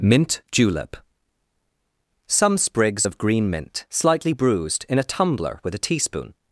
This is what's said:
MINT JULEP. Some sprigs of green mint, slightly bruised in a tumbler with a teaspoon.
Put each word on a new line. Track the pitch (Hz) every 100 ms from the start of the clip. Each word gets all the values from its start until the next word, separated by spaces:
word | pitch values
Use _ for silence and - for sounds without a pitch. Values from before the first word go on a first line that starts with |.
MINT | 101 123 165 - _
JULEP. | - 110 78 58 - _ _ _ _ _ _ _ _ _ _ _ _
Some | - - 208 196
sprigs | - - 107 101
of | 101 -
green | 107 113 104
mint, | 82 - - -
slightly | - 165 165 165
bruised | 135 127 98 78 - -
in | 131
a |
tumbler | 131 - 185 120 76 -
with | 92
a | 101
teaspoon. | - 160 - 76 55 - _